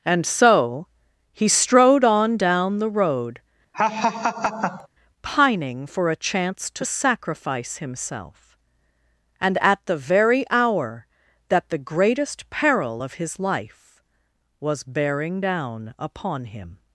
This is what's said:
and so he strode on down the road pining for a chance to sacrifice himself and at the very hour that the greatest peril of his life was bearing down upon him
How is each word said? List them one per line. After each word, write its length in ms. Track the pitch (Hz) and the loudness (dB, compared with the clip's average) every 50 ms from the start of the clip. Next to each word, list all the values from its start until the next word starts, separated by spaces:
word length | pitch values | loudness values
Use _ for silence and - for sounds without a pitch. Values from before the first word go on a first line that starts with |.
| _ | _
and 200 | 160 175 175 160 | 2 0 0 0
so 600 | - - - 254 233 220 165 123 120 120 139 175 _ _ _ _ _ _ _ _ _ _ | -2 2 6 6 8 8 6 4 0 -4 -10 -12 _ _ _ _ _ _ _ _ _ _
he 140 | - 214 | -2 2
strode 560 | 214 - - - - 247 247 254 254 277 285 254 | 2 4 2 2 6 6 8 8 8 8 6 6
on 340 | 233 214 214 214 226 233 | 4 4 4 2 2 0
down 420 | 208 196 175 180 180 180 196 202 208 | 0 2 2 2 2 0 -2 -2 -2
the 100 | 214 220 | -4 -2
road 500 | 208 214 196 165 139 127 120 120 120 - _ _ _ _ _ _ _ - 208 220 214 214 226 226 - - - 233 220 - - 214 220 214 - 180 - - - _ _ _ _ _ _ _ | 0 0 0 2 0 -2 -4 -6 -10 -14 _ _ _ _ _ _ _ -2 -2 -2 0 0 -2 -2 -2 0 -4 -4 -4 -2 -4 -4 -4 -4 -6 -6 -6 -8 -20 _ _ _ _ _ _ _
pining 640 | - - - 294 285 269 226 180 147 131 123 127 139 | -14 -4 2 4 4 4 4 0 -4 -6 -6 -8 -10
for 240 | 143 - 190 180 165 | -8 -4 -2 0 0
a 60 | 160 | -2
chance 540 | _ - - - 190 180 180 190 - - - | _ -4 -4 -2 -2 -2 -2 -4 -6 -12 -12
to 140 | _ - 262 | _ -8 -8
sacrifice 920 | - - - - 269 233 - - - 151 - - 147 135 123 120 - - | -6 -6 0 0 0 0 0 -4 -8 -8 -6 -6 -6 -6 -6 -6 -10 -12
himself 800 | - 156 131 127 - - - 147 113 90 71 _ _ _ _ _ _ _ _ _ _ _ _ _ _ _ _ _ _ _ _ _ _ - | -10 -10 -10 -10 -10 -10 -10 -10 -12 -12 -14 _ _ _ _ _ _ _ _ _ _ _ _ _ _ _ _ _ _ _ _ _ _ -2
and 140 | - 190 - | 0 0 4
at 240 | - 196 202 - _ | 4 4 2 2 _
the 100 | - 180 | -4 -4
very 480 | 147 127 131 180 202 220 226 240 269 269 - | -4 0 2 4 4 4 4 2 0 0 0
hour 560 | 233 240 240 240 214 175 135 110 113 117 - _ _ _ _ _ _ _ _ _ | 0 2 2 2 0 -2 -4 -4 -8 -12 -18 _ _ _ _ _ _ _ _ _
that 180 | 180 175 _ _ | 0 0 _ _
the 80 | 170 147 | -6 -6
greatest 680 | 131 - 156 165 196 214 254 277 294 - - - - _ | -6 -6 0 2 2 2 2 0 -2 -6 -8 -16 -18 _
peril 520 | - - 285 302 269 208 143 117 113 117 | -6 0 2 2 2 2 -2 -4 -6 -6
of 120 | 131 127 - | -8 -10 -8
his 240 | - 170 156 - - | -8 -8 -8 -6 -6
life 640 | 190 196 180 120 104 110 _ _ _ _ _ _ _ _ _ _ _ _ _ _ _ _ _ _ | -4 -4 -4 -4 -6 -10 _ _ _ _ _ _ _ _ _ _ _ _ _ _ _ _ _ _
was 240 | 143 151 151 131 - | -4 -4 -4 -4 -8
bearing 580 | 131 123 151 147 143 143 143 151 165 185 190 | -8 -4 -2 -2 -2 -2 -2 -4 -4 -4 -4
down 560 | 190 190 185 170 143 120 113 110 110 110 - - | -4 -2 -2 -4 -4 -6 -8 -10 -12 -14 -12 -10
upon 480 | 151 156 _ - - 196 156 135 123 | -12 -12 _ -8 -8 -6 -6 -6 -8
him 320 | 107 101 110 95 85 92 _ _ _ | -10 -12 -14 -14 -14 -18 _ _ _